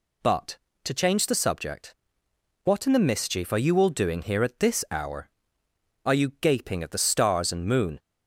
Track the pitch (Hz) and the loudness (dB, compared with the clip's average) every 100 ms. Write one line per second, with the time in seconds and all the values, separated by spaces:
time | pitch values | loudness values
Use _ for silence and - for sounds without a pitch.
0 | _ _ 120 90 - - _ _ - 139 | _ _ 0 0 -4 -18 _ _ -8 -2
1 | 180 208 - 247 - 80 76 - - _ | 0 0 0 0 0 -2 -8 -10 -16 _
2 | _ _ _ _ _ _ - 196 269 262 | _ _ _ _ _ _ 0 0 2 4
3 | 160 104 - - 87 110 143 180 190 131 | 4 0 -4 -6 -2 0 2 4 2 2
4 | 92 85 104 101 123 _ 226 - - - | 0 0 -2 0 -2 _ 0 0 -6 -6
5 | 71 73 - _ _ _ _ _ _ _ | -6 -10 -12 _ _ _ _ _ _ _
6 | 127 139 139 _ 165 131 - 92 80 - | 0 0 0 _ 0 0 -2 -6 -6 -4
7 | - - 110 87 87 87 90 127 92 71 | -2 2 2 2 -2 -4 0 0 0 -6
8 | _ _ | _ _